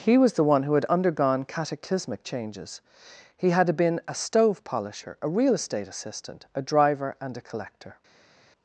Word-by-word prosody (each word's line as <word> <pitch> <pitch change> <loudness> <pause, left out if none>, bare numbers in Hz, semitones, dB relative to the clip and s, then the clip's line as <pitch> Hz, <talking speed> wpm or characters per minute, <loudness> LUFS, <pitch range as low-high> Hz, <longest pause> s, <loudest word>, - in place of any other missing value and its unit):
He 230 +3 +6
was 255 -5 +6
the 160 - +3
one 145 -2 +4
who 145 +2 -2
had 145 - +3
undergone 150 -7 +2
cataclysmic 160 +5 -6
changes. 110 -7 -9 0.5
He 180 - +1
had 175 -1 +3
been 170 0 +1
a - - -7
stove 225 -4 +2
polisher, 105 -1 -8
a - - -1
real 235 - +3
estate 105 - -5
assistant, 95 - -11
a 135 - -4
driver 145 -1 +2
and 135 -3 -9
a 120 - -11
collector. - - -13
150 Hz, 165 wpm, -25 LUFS, 135-180 Hz, 0.5 s, He